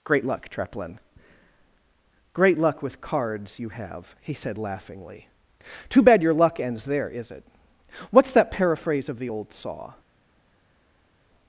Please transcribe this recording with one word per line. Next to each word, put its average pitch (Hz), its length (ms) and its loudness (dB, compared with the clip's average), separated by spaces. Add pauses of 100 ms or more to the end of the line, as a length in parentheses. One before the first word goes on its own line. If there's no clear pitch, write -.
"Great 135 220 2
luck, 120 240 -6
Treplin; 95 500 -8 (1300)
great 180 240 4
luck 156 240 0
with 131 200 -8
cards 110 580 -4
you 117 100 -8
have!" 95 520 -12
he 151 120 -10
said 117 240 -8
laughingly. 98 720 -12 (600)
"Too - 120 6
bad 214 200 8
your 160 120 4
luck 160 260 4
ends 120 260 -4
there, 139 240 -2
is 113 220 -10
it? 67 140 -18 (640)
What's 254 220 6
that - 200 4
paraphrase 160 580 0
of 120 100 -10
the 123 100 -6
old 107 240 -8
saw? 78 420 -12 (1500)